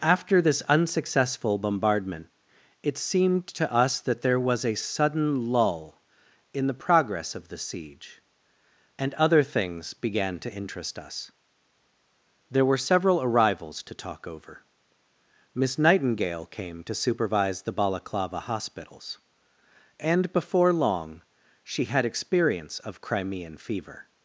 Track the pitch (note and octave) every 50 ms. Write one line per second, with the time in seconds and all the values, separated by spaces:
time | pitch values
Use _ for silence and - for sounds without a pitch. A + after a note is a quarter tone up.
0 | D3+ D#3 F3+ F#3 - - G3+ F3+ D#3+ D#3+ C3+ - - - D3 D#3 E3+ D#3+ - E3
1 | C3 - - C#3+ B2+ B2+ - - - A2+ G#2 G2+ G2+ G#2 G2+ G2 G2 G#2+ G#2+ G#2
2 | F#2+ F#2+ F2 D#2+ D#2+ _ _ _ _ _ _ _ _ _ _ _ - D3+ C3+ -
3 | - - - F#3 F#3 F#3 F3+ F#3 F3 - - - E3 - A#2+ A#2+ B2 C3+ - -
4 | _ C3 B2 - - B2+ B2+ B2+ B2 B2+ B2 A2 - A#2+ G#2+ - - - - -
5 | D3+ D3+ D3 D#3 D3+ D3+ C#3+ C3 A#2 A#2 B2 A#2+ A2+ G2+ F2 D#2+ D#2+ D#2 _ _
6 | _ _ _ _ _ _ _ _ _ _ - C#3 C3+ C3+ B2+ C3 - - F3 E3
7 | C#3+ A2 G2 E2+ D#2+ - - F#2+ D#2+ _ F2+ D#2+ - - - F2+ D#2 D2+ C#2+ _
8 | - - - _ _ _ _ _ _ _ _ _ _ _ _ _ _ _ _ -
9 | C3+ C#3 C#3 - D#3 D#3+ E3 D#3 C#3 C3 - A#2+ F#2+ F2+ F2 E2+ E2 - - _
10 | - A2+ G2+ G#2+ G2 F#2+ F#2 E2 - B2 - G2+ G2 F#2+ - F#2 E2 - - F2+
11 | D2+ D2 - - - - _ _ _ _ _ _ _ _ _ _ _ _ _ _
12 | _ _ _ _ _ _ _ _ _ _ B2 C3+ C3+ C3 C3+ B2+ - - F#3 F3+
13 | F#3 F#3+ F3+ E3 C3 B2 A#2 A#2+ A2 G#2+ G2 - E2 D#2 D2+ - - - F#2 -
14 | - F#2 D#2+ - - E2+ E2 D#2 _ - - - _ _ _ _ _ _ _ _
15 | _ _ _ _ _ _ _ _ _ _ _ B2+ C3 B2+ - - D3+ E3 F#3+ F#3
16 | C#3+ B2+ A2+ G#2 G2+ F2 E2+ E2 E2 _ - - F#2+ F2 E2+ E2+ E2 - A2 -
17 | - B2 A2+ - A#2 G2 G#2+ G#2 G2 G2 F#2+ - _ - F#2+ - G2+ G2 F#2+ F2+
18 | _ - - G2+ F#2+ F2 F#2 F2 - - A#2 G#2+ - - _ F2+ D#2+ - - G2
19 | - - - _ _ _ _ _ _ _ _ _ _ _ _ _ _ _ _ -
20 | D3+ D#3+ E3+ F3+ F#3 F3 - F3+ - - - F3+ F3 F3+ F3 E3 D3 A2 F#2+ E2+
21 | D#2+ D#2 D#2+ E2+ _ _ _ _ _ _ _ _ _ - - - A#2+ G2 A#2+ C#3
22 | A#2+ A#2 - - - _ F#3 F3+ E3+ D3 G2+ E2+ D#2 D2 - - - A2+ G2 -
23 | - - A#2 G2+ F#2 G2 G2 F#2 F2 E2 D#2 D2 - - A2 F#2+ D#2+ - - -
24 | - _ _ _